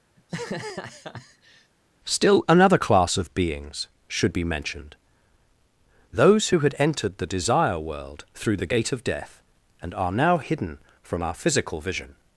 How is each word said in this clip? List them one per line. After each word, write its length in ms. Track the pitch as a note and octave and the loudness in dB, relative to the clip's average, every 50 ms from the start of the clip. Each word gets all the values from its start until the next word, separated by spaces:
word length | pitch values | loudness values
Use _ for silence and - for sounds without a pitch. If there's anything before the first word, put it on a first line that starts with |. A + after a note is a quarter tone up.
| _ _ _ _ _ _ - - A#4+ - - - G#4+ G#4+ F#4+ - - A2+ - - - - - - - _ _ _ _ _ _ _ _ _ _ _ _ _ _ _ _ | _ _ _ _ _ _ -10 -10 -8 -10 -10 -10 -10 -10 -10 -12 -14 -14 -18 -18 -18 -16 -16 -16 -20 _ _ _ _ _ _ _ _ _ _ _ _ _ _ _ _
Still 380 | - - - - G3 G3+ - - - | -8 -2 2 4 4 4 4 4 6
another 280 | D#3+ F3 F#3+ G3 F#3+ | 6 8 8 6 6
class 400 | D3 - - A2 F#2 F2 - - | 4 4 4 4 4 4 2 0
of 160 | - F2 - _ | -4 -4 -4 _
beings 540 | F#2+ F2+ E2 D2 C#2+ C#2+ D2 - - - _ _ _ _ _ | -2 -2 -2 -2 -6 -10 -12 -12 -14 -14 _ _ _ _ _
should 240 | - - - G#2 - | -4 -2 -2 0 0
be 100 | F2+ E2+ | -2 -2
mentioned: 540 | E2+ D#2+ D2+ C#2+ - - D2 C#2+ D2+ - _ _ _ _ _ _ _ _ _ _ _ _ _ _ _ _ _ _ _ _ _ _ _ | -2 -4 -4 -6 -10 -12 -12 -16 -18 -20 _ _ _ _ _ _ _ _ _ _ _ _ _ _ _ _ _ _ _ _ _ _ _
those 380 | - G2 C3 F3+ G#3+ A3 - - | 2 6 6 6 6 6 2 2
who 100 | F#3+ E3 | 0 2
had 160 | C#3 C#3+ C#3 | 2 0 2
entered 400 | - C#3+ D#3+ D3+ - - G2+ F2+ | 2 0 0 2 0 -4 -6 -4
the 160 | - - E2 F#2+ | -4 -6 -4 -4
Desire 460 | F#2 E2+ A2 B2 D#3 E3 B2 F#2 D#2+ | -4 0 2 2 2 2 0 -2 -4
World 460 | D#2 D#2+ D2+ C#2+ C#2 C#2 D2 - - _ | -6 -8 -10 -10 -12 -14 -16 -18 -20 _
through 240 | _ - - A#2 G#2 | _ -4 -2 0 0
the 160 | F2+ F2+ D#2+ | 0 -2 0
gate 220 | B2 A#2 F2+ - | 0 -2 0 -2
of 100 | C#3 A#2 | -6 -4
death 400 | _ G2+ E2 C#2+ - - - _ _ _ _ _ _ _ _ _ | _ -4 -4 -4 -8 -12 -20 _ _ _ _ _ _ _ _ _
and 100 | - F2 - | -12 -10 -4
are 160 | - F#2 F2+ | -4 -2 -2
now 260 | F#2 A#2 D3 F3 F3+ D#3+ | 0 0 2 2 2 0
hidden 400 | - - D#3+ D3 A2+ E2 D2 - _ _ _ _ | 0 -6 -4 -4 -4 -8 -8 -14 _ _ _ _
from 220 | _ - - E2+ E2+ | _ -6 -6 -4 -4
our 100 | E2 E2+ | -6 -6
physical 460 | - - E3 C#3+ B2 - - - D#2+ | -4 -2 0 0 0 -2 -4 -10 -8
vision. 340 | D2+ F#2 F2 - - - - _ _ _ _ | -8 -6 -8 -8 -10 -14 -20 _ _ _ _